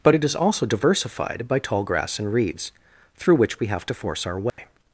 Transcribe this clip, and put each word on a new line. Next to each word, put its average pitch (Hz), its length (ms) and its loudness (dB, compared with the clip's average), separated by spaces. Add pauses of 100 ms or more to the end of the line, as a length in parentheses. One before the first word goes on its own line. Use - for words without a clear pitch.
But 156 120 8
it 151 100 2
is 143 120 -2
also 185 300 0
diversified 117 800 -2
by 135 120 0
tall 101 240 -2
grass 82 360 -2
and 104 120 -2
reeds, 107 400 -2 (460)
through 175 180 6
which 113 240 2
we 117 80 -2
have 98 200 -4
to 127 60 -4
force - 320 -6
our 92 140 -4
way." 113 260 -6 (280)